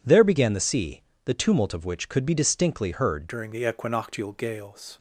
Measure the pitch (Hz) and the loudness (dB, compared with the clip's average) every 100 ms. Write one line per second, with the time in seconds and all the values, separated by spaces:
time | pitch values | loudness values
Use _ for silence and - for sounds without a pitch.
0 | 120 185 208 160 117 98 - 135 80 - | 8 8 8 6 2 2 -2 -2 -4 -8
1 | _ _ - 123 - 110 98 87 90 87 | _ _ -6 -2 2 2 2 -2 -6 -8
2 | - 135 131 156 143 - 175 - 98 82 | -2 -2 0 0 0 2 0 0 -6 -2
3 | 127 76 78 117 110 113 120 113 117 113 | -2 -2 -8 -10 -8 -2 -2 -2 -4 -4
4 | - - 104 101 117 107 101 101 - - | -4 -8 -8 -6 -6 -6 -12 -18 -20 -18